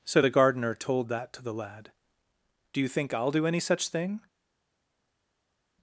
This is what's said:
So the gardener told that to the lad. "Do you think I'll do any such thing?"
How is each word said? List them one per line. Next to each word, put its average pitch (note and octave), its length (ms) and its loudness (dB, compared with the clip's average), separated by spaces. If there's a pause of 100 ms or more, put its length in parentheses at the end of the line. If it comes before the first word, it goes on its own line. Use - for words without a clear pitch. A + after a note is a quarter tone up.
So - 160 4
the C#3 100 4
gardener B2 460 4
told B2+ 340 -2
that A#2+ 240 -6
to - 80 -18
the A#2+ 120 -8
lad. G#2+ 380 -12 (800)
"Do C#3 80 -2
you C3+ 80 0
think C#3 260 -2
I'll B2 180 0
do D#3 140 2
any E3+ 140 0
such - 300 0
thing?" F#3 320 -4 (1600)